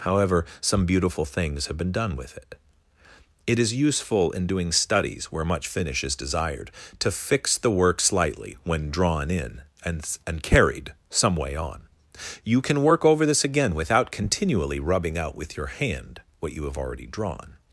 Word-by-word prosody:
However, 90 -2 +2 0.2
some 95 -3 +2
beautiful 90 -3 +1
things 75 -4 -3
have - - -8
been 85 +2 -3
done 105 -3 -2
with 60 -1 -12
it. - - -18 0.9
It 120 +1 +2
is 115 -1 +3
useful 140 +1 +2
in 90 -1 -4
doing 90 -2 -2
studies 80 - +2
where 80 0 -5
much 85 +1 -2
finish - - -3
is 70 +1 -1
desired, 70 0 -4 0.3
to - - +1
fix - - +1
the - - +1
work 90 -1 +3
slightly - - +1
when 75 -3 -3
drawn 80 -2 0
in 80 -6 -5 0.2
and 85 -1 -4
and 80 -3 -6
carried - - +4 0.2
some - - +4
way 70 -3 -4
on. 80 -2 -8 0.6
You 120 +4 +3
can 145 0 +1
work 160 +2 +5
over 155 0 +7
this 150 -2 +4
again 140 - +1
without 80 +1 +2
continually 70 0 -1
rubbing 85 +2 -1
out 80 -3 -5
with - - -11
your - - -6
hand - - -5 0.2
what - - -7
you 75 -2 -8
have 70 -1 -7
already 65 -1 -8
drawn. 60 - -8
85 Hz, 175 wpm, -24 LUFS, 75-100 Hz, 0.9 s, over